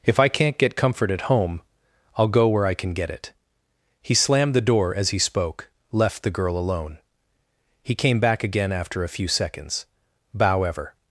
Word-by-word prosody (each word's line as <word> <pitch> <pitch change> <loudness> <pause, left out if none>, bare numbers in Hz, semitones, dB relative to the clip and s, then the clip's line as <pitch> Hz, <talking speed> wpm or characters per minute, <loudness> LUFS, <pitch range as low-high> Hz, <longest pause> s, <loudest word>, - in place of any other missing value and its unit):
If 115 +3 +2
I 135 +1 +7
can't 150 0 +1
get 130 -2 +2
comfort 120 -5 0
at 95 - -3
home, 90 -10 0 0.6
I'll 110 -1 +4
go 115 +2 +4
where 105 -2 +2
I 95 - +1
can 90 0 -6
get - - -4
it" - - -11 0.7
He - - -2
slammed 140 +3 +4
the 125 - +4
door 110 -6 +2
as 100 -1 +1
he 100 - -3
spoke - - -1 0.2
left 110 -2 0
the 110 - -1
girl 90 0 -3
alone. 85 -4 -5 0.9
He 125 - -3
came 120 +1 +2
back 115 -1 +2
again 100 -2 -1
after 90 0 -4
a 85 - -5
few 95 - -6
seconds, 85 - -2 0.5
bow 95 0 +2
ever. 85 -2 -6
105 Hz, 190 wpm, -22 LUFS, 90-120 Hz, 0.9 s, I